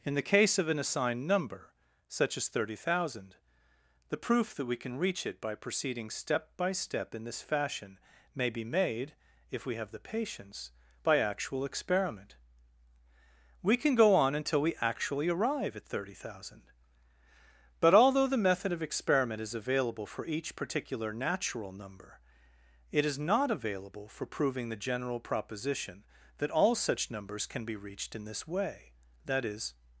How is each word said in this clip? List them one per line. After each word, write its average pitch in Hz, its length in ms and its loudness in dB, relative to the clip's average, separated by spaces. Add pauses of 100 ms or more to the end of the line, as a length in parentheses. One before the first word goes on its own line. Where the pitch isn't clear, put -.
In 143 120 -2
the 139 80 2
case 202 340 6
of 170 100 2
an 156 120 2
assigned 127 480 0
number, 151 460 -2 (340)
such - 280 2
as 131 120 -4
thirty 110 280 -2
thousand, 131 600 -4 (720)
the 147 80 -2
proof - 380 0
that 139 100 -4
we 120 100 0
can 123 220 -8
reach 180 300 -2
it 98 120 -6
by 110 140 -4
proceeding 117 560 -6
step - 480 -2
by 180 140 0
step - 420 -4
in 113 100 -8
this 117 200 -8
fashion 135 560 -4 (340)
may 123 160 0
be 113 140 -4
made, 135 500 0 (380)
if 127 140 -6
we 123 100 0
have 113 160 -4
the 110 80 -8
patience, - 720 -8 (320)
by 156 140 6
actual 127 460 0
experiment: 139 720 -2 (1300)
we 196 160 4
can 302 160 2
go 220 220 8
on 139 180 6
until 151 260 0
we 160 220 2
actually 139 480 0
arrive 196 460 0
at 107 100 -12
thirty 101 300 -6
thousand. 104 480 -14 (1160)
But 165 140 8
although 262 340 8
the 254 100 2
method 185 340 4
of 165 100 -2
experiment 135 580 2
is 107 140 -6
available 117 540 0
for - 180 -8
each 160 300 -6
particular 117 580 -4
natural 123 580 -4
number, 98 500 -16 (680)
it 147 140 2
is 139 140 -2
not 226 320 2
available 104 560 -6
for - 180 -8
proving 127 440 -2
the 110 140 -6
general 123 360 -2
proposition 110 840 -4 (340)
that 147 120 -2
all 185 220 6
such - 380 -2
numbers 104 340 -6
can 120 200 -8
be 110 100 -4
reached 101 400 -10
in 107 80 -6
this 107 240 -10
way, 160 460 -6 (320)
that 135 200 -2
is,. 110 300 -6 (240)